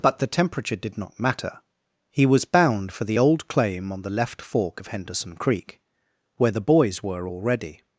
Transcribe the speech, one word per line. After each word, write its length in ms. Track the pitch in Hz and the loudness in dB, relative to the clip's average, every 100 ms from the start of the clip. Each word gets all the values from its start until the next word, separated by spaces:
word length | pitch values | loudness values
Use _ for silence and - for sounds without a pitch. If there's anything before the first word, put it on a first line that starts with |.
But 160 | - - | 2 2
the 80 | 135 | -2
temperature 480 | - 175 - - | 0 -2 -2 -6
did 220 | 101 107 107 | -6 -6 -8
not 220 | 92 - | -12 -4
matter. 420 | 123 117 - - _ _ _ _ _ | -2 -2 -8 -10 _ _ _ _ _
He 160 | - | 2
was 200 | 135 131 | 4 4
bound 460 | - 175 165 107 95 | 4 4 4 2 -4
for 140 | - | -6
the 140 | 104 110 | -2 2
old 300 | 135 160 - | 4 2 0
claim 440 | - 107 92 95 | 0 0 -2 -6
on 100 | 95 | -8
the 80 | 98 | -6
left 320 | 101 120 - | -4 -4 -6
fork 400 | - 127 90 - | -4 -2 -2 -6
of 100 | 95 | -10
Henderson 460 | 104 90 90 87 | -10 -8 -10 -10
Creek, 460 | 85 - 98 - - _ _ _ _ _ _ | -4 -2 -2 -4 -20 _ _ _ _ _ _
where 140 | 120 | 0
the 100 | 107 | 2
boys 420 | 101 160 117 92 | 4 4 4 0
were 240 | 101 90 | -6 -6
already. 560 | 90 90 110 123 80 76 _ | -8 -4 -2 -2 -4 -14 _